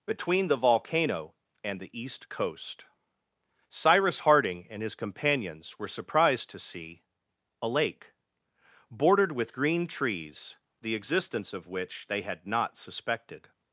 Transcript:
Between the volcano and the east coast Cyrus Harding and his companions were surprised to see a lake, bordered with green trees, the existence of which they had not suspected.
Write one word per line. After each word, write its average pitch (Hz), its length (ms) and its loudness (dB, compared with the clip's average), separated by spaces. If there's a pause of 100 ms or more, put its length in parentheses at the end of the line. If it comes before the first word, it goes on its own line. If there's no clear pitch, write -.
Between 185 420 0
the 143 100 4
volcano 117 760 2 (280)
and 98 160 -4
the 92 140 -10
east 120 340 -10
coast - 580 -6 (840)
Cyrus 180 500 4
Harding 110 500 6
and 107 120 -8
his 110 140 -4
companions 104 840 -2
were 104 80 -6
surprised 139 640 2
to 92 100 -12
see 85 440 -12 (580)
a 113 80 -2
lake, 123 440 -2 (760)
bordered 175 420 4
with 120 240 -4
green 165 340 0
trees, 85 680 -6 (240)
the 113 140 -2
existence 110 580 -4
of 90 140 -8
which 92 400 -6
they 101 140 -2
had 92 260 -8
not 113 300 0
suspected. - 720 -8 (240)